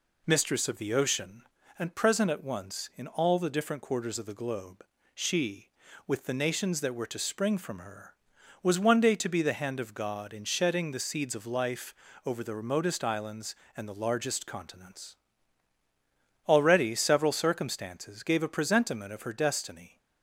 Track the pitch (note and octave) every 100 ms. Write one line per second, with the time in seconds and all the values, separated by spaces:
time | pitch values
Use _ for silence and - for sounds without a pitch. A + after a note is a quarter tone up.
0 | _ _ - D#3 - B2+ - A2 G#2 B2
1 | C#3 - F#2+ A2 _ _ _ - F3 -
2 | A3+ A3 G3 D3+ C3+ A2+ F#2 - - -
3 | A#2+ - E3+ F3+ E3+ C#3+ D3 D3 - B2+
4 | A#2 A2 G#2+ G#2 A#2+ G#2+ F#2 F#2+ - _
5 | _ - - F3 A#2 G2 _ _ - -
6 | - C#3 - C3 D3+ D#3+ G3 D#3+ C#3 A#2+
7 | A2+ G#2 - - G3+ G#3 - F#2+ F#2+ F#2+
8 | - _ _ _ - - F#3 F3 G#3+ A3+
9 | A3+ G#3+ F#3 E3+ D3+ A2+ C#3 C3 A2 G#2+
10 | G#2 G#2 G#2 G#2+ G#2+ - F3 F3 D#3+ C3
11 | - D#3 C3+ A2+ A2+ B2 B2 B2 - -
12 | - - - A#2 A#2 G#2+ A#2 C#3+ F3 -
13 | A#2 G#2+ G#2+ G#2+ G#2+ - - - G#2+ G2+
14 | A2+ A#2+ B2+ - - - E2+ F2+ F#2 -
15 | - - _ _ _ _ _ _ _ _
16 | _ _ _ _ - D3+ D3+ F3+ A#2 A2+
17 | - D3 D3+ - D#3+ E3 C#3 - F#2+ F2
18 | - G#2 - D#3+ D#3 - C#3+ A3 A#3 A#2
19 | G2+ G#2+ B2 A2 D3+ - - E2 F2 _
20 | _ _